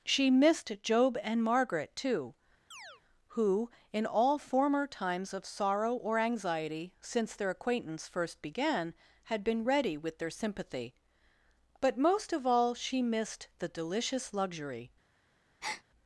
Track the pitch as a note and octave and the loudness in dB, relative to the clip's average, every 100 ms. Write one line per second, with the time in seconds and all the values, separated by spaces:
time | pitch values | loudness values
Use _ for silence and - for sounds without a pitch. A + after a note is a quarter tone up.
0 | - - C4+ C4 D4 D#4+ - G#3 - A3+ | 0 2 6 8 8 6 -2 -8 2 4
1 | C4 A#3+ G#3+ A#3 A3+ B3 B3+ E3 - - | 4 2 -2 0 2 2 2 -2 -4 -4
2 | C4+ G#3 B2 - _ _ _ - G#5+ B4+ | 0 0 -2 -12 _ _ _ -18 -18 -20
3 | _ _ _ - G#3 F#3+ A#3 - _ G#3+ | _ _ _ 0 2 2 0 -10 _ -4
4 | A3 G3+ B3+ D4 - B3+ C#4+ C#4+ C#4 - | 0 2 2 2 0 2 2 2 -2 -4
5 | F#3 F3+ F#3+ F#3+ - - G3+ G3+ A3+ B3 | -4 -2 -4 -8 -10 -2 0 0 0 -2
6 | G#3 A3+ A3+ A#3 F#3+ E3 D#3 D#3 F3+ _ | -2 0 0 -2 -2 -2 -4 -6 -10 _
7 | - A#3+ A3 - G3 F3 - A#3+ D3+ D#3+ | -4 -2 -2 -2 -4 -2 -2 -2 -4 -10
8 | - F#3 E3 - D3 D3+ A#3 A#3 E3 - | -8 -4 -4 -6 -10 -4 0 0 -4 -8
9 | _ _ - A3 G3+ A3+ A3+ C#4+ A#3 D3+ | _ _ -6 -2 0 0 2 2 2 -4
10 | D#3+ - E3 - G#3+ G3 - C3 A#2+ _ | -6 -6 -8 -4 -6 -4 -8 -8 -8 _
11 | _ _ _ _ _ _ _ _ C4 A3 | _ _ _ _ _ _ _ _ 0 2
12 | D4+ G#4 - D#4+ B3+ A#3+ A#3+ A#3+ - C4 | 2 2 0 -2 2 4 4 0 -4 -2
13 | A#3+ A3 A3 - - _ F3 E3+ E3 G3+ | 0 0 -2 -8 -16 _ -8 -6 -4 -2
14 | A#3+ C4 - G3+ F#3+ E3 C#3+ A#2+ B2 _ | -2 -4 -4 -2 -2 -4 -8 -8 -12 _
15 | _ _ _ _ _ _ - - _ _ | _ _ _ _ _ _ -10 -10 _ _